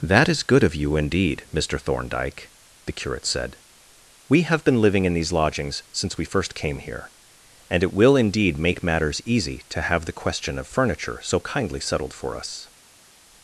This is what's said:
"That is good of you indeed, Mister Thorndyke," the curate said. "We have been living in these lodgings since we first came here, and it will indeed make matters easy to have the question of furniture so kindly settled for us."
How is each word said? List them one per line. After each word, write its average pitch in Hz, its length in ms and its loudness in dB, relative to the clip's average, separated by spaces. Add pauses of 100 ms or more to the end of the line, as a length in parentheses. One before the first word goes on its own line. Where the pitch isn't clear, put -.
"That 101 260 4
is 165 120 -2
good 131 220 4
of 82 100 2
you 73 220 -2
indeed, 76 560 0
Mister 76 260 -2
Thorndyke," 64 720 -6 (380)
the - 60 -8
curate - 320 -8
said. - 320 -6 (720)
"We 151 120 6
have 160 220 0
been 127 180 4
living 101 240 4
in 87 80 2
these 82 180 0
lodgings 76 600 0
since - 260 -6
we 82 80 -4
first - 320 -2
came 71 240 -6
here, - 320 -12 (580)
and 90 140 2
it 90 100 0
will 120 220 8
indeed 104 420 2
make 85 240 0
matters 80 440 0
easy 80 460 -2
to 85 100 -4
have 82 240 -2
the - 140 -8
question - 380 -6
of 65 100 -10
furniture 101 540 -2
so - 200 -2
kindly 78 400 -4
settled 71 320 -4
for 60 240 -8
us." - 320 -14 (760)